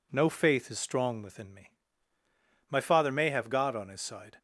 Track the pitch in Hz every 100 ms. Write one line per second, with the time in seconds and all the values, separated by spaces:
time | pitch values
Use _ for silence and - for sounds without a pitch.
0 | _ 131 156 - 165 131 - 110 - 135
1 | 127 113 101 - 98 98 98 _ _ _
2 | _ _ _ _ _ _ _ 135 - 165
3 | 147 135 156 139 110 131 139 113 98 98
4 | - 101 104 -